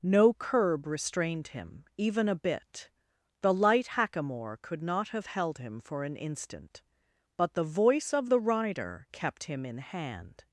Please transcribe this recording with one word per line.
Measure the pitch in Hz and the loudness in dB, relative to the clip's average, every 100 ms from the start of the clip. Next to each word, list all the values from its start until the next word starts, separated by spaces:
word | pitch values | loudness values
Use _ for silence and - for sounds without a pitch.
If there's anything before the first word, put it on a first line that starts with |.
No | 180 202 220 | 6 8 8
curb | 233 - 254 190 156 151 | 6 0 2 4 0 -2
restrained | 151 - - 165 165 - | -6 -4 -2 -2 -2 -6
him, | 131 85 - _ | -12 -12 -16 _
even | - 214 214 208 | -4 -2 2 0
a | |
bit; | 180 180 151 _ - - _ _ _ _ _ | 0 -2 -4 _ -18 -18 _ _ _ _ _
the | 196 | 2
light | 185 208 240 247 - | 6 6 4 2 -2
hackamore | 220 170 143 123 110 110 | 0 -2 -4 -6 -8 -10
could | - 165 | -8 -6
not | 165 180 208 | -2 -2 -2
have | 226 - | -8 -6
held | 196 165 151 | -4 -4 -4
him | 123 110 | -10 -10
for | - 143 | -8 -6
an | 143 | -6
instant, | 147 156 147 - 73 76 - _ _ _ _ _ - | -6 -6 -8 -10 -14 -16 -20 _ _ _ _ _ -2
but | 175 | 0
the | - | 0
voice | 160 160 220 294 - | -2 4 4 4 0
of | 285 247 | -2 2
the | 247 | 2
rider | 220 220 220 170 90 87 - | 4 0 -2 -4 -6 -10 -14
kept | - 156 - | -6 -6 -6
him | - 139 | -8 -6
in | 131 120 | -6 -8
hand. | - 185 143 95 85 - _ | -10 -8 -8 -10 -14 -20 _